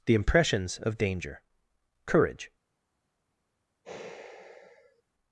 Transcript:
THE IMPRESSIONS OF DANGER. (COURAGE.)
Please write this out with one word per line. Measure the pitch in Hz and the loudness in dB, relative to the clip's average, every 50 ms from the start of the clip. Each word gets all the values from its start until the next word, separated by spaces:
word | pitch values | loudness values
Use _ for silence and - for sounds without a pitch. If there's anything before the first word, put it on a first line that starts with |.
| _ | _
THE | - 113 | 4 2
IMPRESSIONS | 107 98 - - 165 165 - - 101 92 90 - - | 4 4 4 4 4 4 4 0 0 -2 -4 -8 -4
OF | - 113 107 | -4 -4 -2
DANGER. | - 110 98 95 90 78 73 69 - _ _ _ _ _ _ _ _ _ _ _ _ _ | 0 -2 0 0 -4 -6 -10 -12 -14 _ _ _ _ _ _ _ _ _ _ _ _ _
(COURAGE.) | - - 170 113 73 60 - - - _ _ _ _ _ _ _ _ _ _ _ _ _ _ _ _ _ _ _ _ _ _ _ _ _ _ _ - - - - - - - - - - - - - - - - - - - _ _ _ _ _ _ _ _ _ _ | 2 4 4 4 2 -2 -12 -18 -20 _ _ _ _ _ _ _ _ _ _ _ _ _ _ _ _ _ _ _ _ _ _ _ _ _ _ _ -16 -16 -14 -14 -14 -16 -16 -18 -18 -20 -20 -20 -20 -20 -20 -20 -20 -20 -20 _ _ _ _ _ _ _ _ _ _